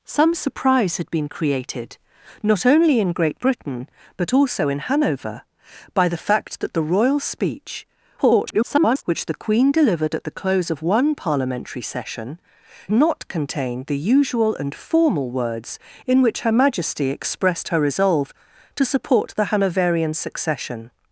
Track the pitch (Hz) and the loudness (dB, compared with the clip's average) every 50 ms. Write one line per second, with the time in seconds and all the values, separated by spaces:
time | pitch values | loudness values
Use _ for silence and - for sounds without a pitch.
0 | _ - - - 311 330 339 - - 277 _ - - 269 262 262 220 175 - - | _ -4 2 2 4 4 2 0 -2 -4 _ 0 2 2 2 4 2 0 -2 -4
1 | 170 _ - 160 151 147 - - 165 143 139 131 123 - - 127 117 - - _ | -6 _ -2 -2 -2 -4 -4 -2 0 0 0 0 -4 -6 -8 -8 -10 -10 -14 _
2 | _ _ _ _ - - - - - 208 214 180 - 254 285 320 339 320 277 233 | _ _ _ _ -20 -20 -14 -4 0 0 0 4 4 4 6 6 6 4 4 2
3 | 202 180 170 - 165 156 - _ - 262 254 _ - 147 127 120 127 _ _ _ | 2 0 0 0 0 0 0 _ -2 -2 -2 _ -6 -6 -6 -6 -8 _ _ _
4 | - - _ - 175 - - 269 285 254 - - 165 143 139 143 - - 269 294 | -20 -20 _ -6 -4 0 2 2 2 2 0 -2 -2 0 -2 -2 -2 -2 0 0
5 | 302 185 143 - - 113 107 - _ _ _ _ _ - - - - - _ - | 2 0 -2 -2 -6 -10 -10 -10 _ _ _ _ _ -20 -20 -20 -20 -4 _ 0
6 | 180 175 170 165 - - 202 - - - - - - - - 170 156 156 175 196 | 2 2 0 -4 0 0 0 0 0 -8 -8 -8 -8 -4 -2 -4 -2 0 0 2
7 | 233 262 285 285 - - - _ 208 160 165 285 _ - - - - _ _ _ | 2 2 0 -2 -4 -6 -6 _ -4 -4 -4 -6 _ -14 -14 -14 -14 _ _ _
8 | _ _ _ - - 247 233 202 - - - 202 233 - - 311 330 214 254 - | _ _ _ 2 2 4 4 4 2 0 -2 -2 -2 0 0 2 2 2 0 0
9 | - - 170 - - - 156 _ - - 214 226 262 277 277 320 311 233 180 156 | -2 -4 -4 -4 -4 -6 -8 _ -2 0 2 4 4 2 4 4 2 2 2 0
10 | 156 156 - - _ - _ - - 190 190 190 175 - 165 - 160 165 196 233 | -2 -2 -2 -4 _ -8 _ -4 -2 0 0 0 0 -2 -4 -4 0 0 2 2
11 | 269 302 294 - - 175 147 139 131 127 127 123 139 - - 127 113 - - 127 | 2 0 -2 -2 -2 -2 0 0 0 -2 -4 -6 -8 -8 -10 -10 -10 -8 -8 -8
12 | - - - - 110 117 160 - _ _ _ _ _ _ - - - - 208 233 | -8 -8 -10 -10 -8 -10 -10 -14 _ _ _ _ _ _ -20 -20 -4 0 2 2
13 | 294 339 - _ - _ - 170 147 - - 151 131 127 120 123 131 - 147 139 | 2 2 0 _ -10 _ -4 -4 -4 -4 -4 -4 -4 -4 -4 -6 -4 -4 -4 -2
14 | 151 196 254 285 277 - - 233 220 220 - - 143 139 - - - - - 330 | 2 2 4 4 4 2 0 0 0 0 0 -2 -4 -6 -6 -8 -6 0 2 2
15 | 330 311 196 151 135 123 123 131 120 117 117 117 113 - - - - - - - | 4 4 2 0 -2 -2 -2 -2 -2 -2 -4 -6 -8 -12 -16 -16 -18 -20 -20 -10
16 | - - 262 262 254 233 - - - 233 220 233 262 285 - - 160 - - - | -2 2 4 4 4 4 0 0 -2 0 2 4 2 2 0 -2 -6 -6 -4 -2
17 | 143 135 139 - - - - _ - 185 170 - - - 175 160 147 143 135 - | -2 -2 -2 -4 -6 -10 -4 _ 0 0 0 -2 -4 -2 0 0 0 0 0 2
18 | 196 196 170 147 143 - - _ _ _ _ - - _ _ - 269 - - 262 | 2 2 2 2 0 -4 -8 _ _ _ _ -20 -20 _ _ -2 -2 0 0 -4
19 | - - 269 214 - - - - 208 - 220 202 196 190 170 190 180 175 170 165 | 0 2 2 2 2 0 -2 -2 -2 0 2 0 0 0 2 0 0 2 2 0
20 | 160 156 156 - - - _ - - 165 147 - - - 123 113 113 123 _ _ | 0 -2 -2 -6 -8 -8 _ -6 -4 -4 -4 -4 -6 -8 -8 -10 -10 -14 _ _
21 | _ _ | _ _